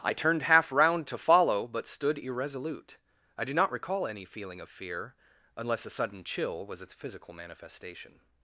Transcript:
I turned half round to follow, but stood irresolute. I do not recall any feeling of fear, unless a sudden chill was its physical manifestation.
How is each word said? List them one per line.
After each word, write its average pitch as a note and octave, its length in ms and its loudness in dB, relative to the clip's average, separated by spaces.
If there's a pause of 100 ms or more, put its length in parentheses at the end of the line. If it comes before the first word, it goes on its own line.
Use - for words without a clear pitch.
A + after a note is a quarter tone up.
I G#2 100 0
turned D#3+ 300 0
half E3 280 6
round D#3 360 4
to B2 100 -6
follow, B2+ 500 6
but A2+ 180 -6
stood D3 320 -2
irresolute. C3+ 800 -6 (400)
I A2+ 60 -2
do B2+ 100 -4
not F3 180 2
recall F3+ 360 -4
any G#2 180 -8
feeling F#2 340 -10
of E2 100 -12
fear, F#2 480 -10 (420)
unless A#2 280 -2
a G#2+ 40 -8
sudden G2+ 340 -4
chill G2+ 420 -4
was F#2+ 160 -10
its F#2 120 -14
physical G2 400 -12
manifestation. E2+ 880 -14 (240)